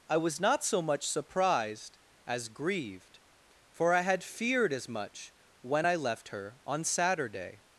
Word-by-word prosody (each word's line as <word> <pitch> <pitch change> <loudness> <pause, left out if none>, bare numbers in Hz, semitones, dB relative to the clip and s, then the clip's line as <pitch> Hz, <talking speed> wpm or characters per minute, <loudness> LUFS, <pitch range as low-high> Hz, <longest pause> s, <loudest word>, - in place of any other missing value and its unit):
I 155 - +4
was 165 -1 0
not 245 +10 +3
so - - +2
much 150 -3 -1
surprised 155 - 0 0.3
as 120 -1 -4
grieved; 125 - -5 0.5
for 170 +1 +3
I 180 - +6
had 185 0 +1
feared 240 - +1
as 130 - -5
much 105 -5 -9 0.3
when 150 +6 +1
I 175 0 +4
left 125 -8 -4
her 105 +6 -10
on 150 +2 -3
Saturday. 180 +3 0
155 Hz, 155 wpm, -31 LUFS, 120-180 Hz, 0.5 s, I